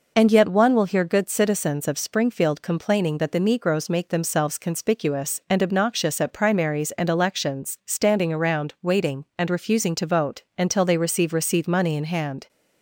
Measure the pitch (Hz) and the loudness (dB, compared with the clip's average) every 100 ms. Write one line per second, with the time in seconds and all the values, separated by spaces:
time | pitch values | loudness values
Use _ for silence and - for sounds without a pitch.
0 | _ 226 220 214 202 190 240 247 190 190 | _ 4 6 6 6 4 4 4 2 0
1 | 170 202 190 - 208 202 160 147 - 143 | 2 0 0 0 0 0 -2 -2 -4 -6
2 | - 220 240 - 165 147 - 170 - 208 | -4 0 0 2 0 0 -4 -4 0 0
3 | 175 151 156 175 196 240 175 156 - 170 | 0 -2 -2 0 0 0 0 -2 -2 -4
4 | 175 165 165 165 147 - 175 165 - 220 | -2 -4 0 0 -2 -4 -6 -4 -2 0
5 | 156 139 143 - _ 190 185 190 220 - | 0 -2 -4 -8 _ 0 2 0 0 -2
6 | 160 - 151 - 214 202 156 151 151 - | -4 -2 -4 0 0 2 0 -2 -4 -2
7 | 175 170 185 - 151 135 - - - - | 0 2 0 -2 -4 -4 -10 -12 -8 0
8 | 208 214 170 160 165 156 147 - 175 196 | 2 2 0 0 0 -2 -4 -6 0 0
9 | 165 135 - - 175 175 - 220 185 165 | 0 -6 -10 -4 -2 -2 0 0 0 -4
10 | 160 170 143 - _ - 180 208 180 170 | 0 0 0 -6 _ -2 0 2 2 2
11 | 165 - 165 160 - 170 170 175 170 151 | 0 0 0 0 0 -2 0 0 0 -2
12 | 156 175 147 135 - _ _ _ | -2 -4 -4 -8 -14 _ _ _